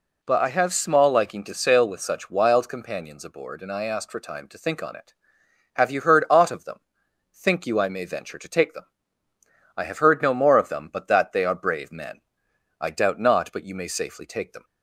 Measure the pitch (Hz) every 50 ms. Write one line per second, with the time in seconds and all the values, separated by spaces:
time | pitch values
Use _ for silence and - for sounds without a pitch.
0 | _ _ _ _ _ - 131 - 120 131 131 185 180 180 - - - - 156 143
1 | 143 143 131 117 107 98 - 101 95 - 101 - - 139 127 123 120 104 92 -
2 | - - 85 - - _ 90 95 107 117 117 127 123 - - 123 - - 110 92
3 | 82 76 76 73 - 80 _ 71 67 64 71 80 92 98 98 101 107 110 110 101
4 | - _ - 113 - - 78 73 71 _ - - - 160 160 - - 67 - -
5 | _ _ _ _ _ _ _ _ _ _ _ _ _ _ _ - 127 127 139 139
6 | - 165 160 156 - - 143 165 175 - 123 87 _ - - _ _ _ _ _
7 | _ _ _ _ _ _ _ _ - 190 180 87 - 123 113 107 98 95 95 95
8 | 92 85 85 73 - - - - - - - 165 156 - _ - _ _ _ _
9 | _ _ _ _ _ _ _ _ _ _ _ _ _ _ _ - 87 82 98 -
10 | 151 156 160 143 147 139 127 123 135 147 139 113 - - 80 73 76 78 - 95
11 | - - 107 95 90 - - 101 92 90 90 87 - 92 82 73 69 - 80 80
12 | 73 57 - _ _ _ _ _ _ _ _ _ _ _ _ _ - 80 78 -
13 | 107 98 92 - 110 123 113 90 82 - _ 101 - 95 95 95 90 85 - -
14 | 85 69 - - - - - 110 90 _ _ - _ _ _ _